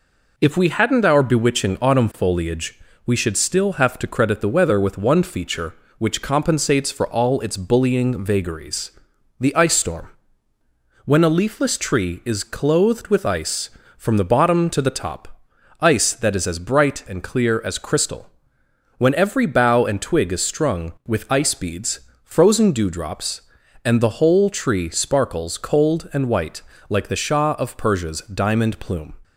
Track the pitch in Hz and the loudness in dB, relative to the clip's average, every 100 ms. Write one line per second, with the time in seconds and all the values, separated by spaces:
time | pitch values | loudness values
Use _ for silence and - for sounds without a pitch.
0 | _ _ _ _ 147 180 175 - 233 254 | _ _ _ _ 2 2 0 2 2 4
1 | 196 147 127 123 120 117 101 92 127 135 | 4 4 4 2 2 0 -2 0 2 4
2 | 110 - 92 87 82 82 - - - _ | 2 0 0 0 -2 -6 -10 -14 -20 _
3 | - 120 117 98 - 180 196 170 127 - | -2 0 0 -2 -2 0 -2 0 0 0
4 | - - 107 104 104 151 180 101 98 98 | -8 0 0 0 0 2 2 2 0 0
5 | 104 170 170 - - - 82 - _ _ | 2 2 0 -6 -6 -8 -8 -12 _ _
6 | 110 - - 143 160 156 - 139 135 - | -4 -4 -2 0 0 0 2 0 0 -4
7 | - 113 123 135 113 98 90 120 131 127 | -2 0 0 0 -4 -8 0 2 2 2
8 | 123 110 98 101 87 80 82 - - _ | 0 -2 0 0 -2 -10 -10 -10 -10 _
9 | _ _ _ _ 131 151 170 - - 82 | _ _ _ _ 0 2 2 2 -2 -8
10 | - _ _ _ _ _ _ _ _ _ | -14 _ _ _ _ _ _ _ _ _
11 | - 151 165 165 214 - 269 - - 123 | 2 4 4 2 0 -2 -4 -4 -2 -2
12 | 90 85 - 104 - - 143 160 208 233 | -2 -6 -6 -6 -8 -4 0 2 2 0
13 | - 202 - 87 80 - - - _ _ | -2 0 0 -2 -4 -8 -10 -16 _ _
14 | - 107 92 120 170 175 170 156 135 - | 0 0 2 2 4 2 0 0 -2 -4
15 | 85 - - - _ _ _ _ 165 151 | -10 -12 -18 -20 _ _ _ _ 2 4
16 | - - 110 98 90 85 92 139 143 - | 0 0 -2 -2 -4 -6 0 2 2 -2
17 | - 92 - 131 117 113 98 - - 147 | -12 -12 -6 -2 0 0 -4 -8 -2 -2
18 | - - - _ _ _ _ _ _ _ | -2 -8 -16 _ _ _ _ _ _ _
19 | 127 160 202 269 220 123 120 120 107 101 | 2 2 0 0 0 2 4 4 2 -2
20 | - 165 90 90 - - 151 90 82 - | -2 -2 0 -2 -6 -2 -2 -2 -8 -12
21 | - 110 - 135 151 - 90 85 110 - | -4 -4 0 0 0 -4 -8 -8 -8 -10
22 | - _ _ - 185 220 214 123 98 85 | -14 _ _ 4 6 6 2 2 -2 -2
23 | 78 - - - _ _ _ - 120 117 | -8 -8 -8 -10 _ _ _ -6 0 2
24 | 113 - 160 185 202 - - 98 82 - | 2 2 4 4 2 -2 -2 -2 -2 -6
25 | - 139 123 82 82 - - 151 156 165 | 0 0 0 -4 -6 -10 -2 2 2 0
26 | - 143 127 110 80 - - - - 104 | -4 -4 0 0 -2 -10 -20 -20 -4 -2
27 | - 92 - 147 151 143 131 - 113 95 | -2 -6 -2 0 0 -2 -6 -2 0 0
28 | 85 80 - 95 101 110 113 107 - 85 | -2 -10 -10 -2 0 2 0 -4 -6 -8
29 | 76 - - | -8 -18 -20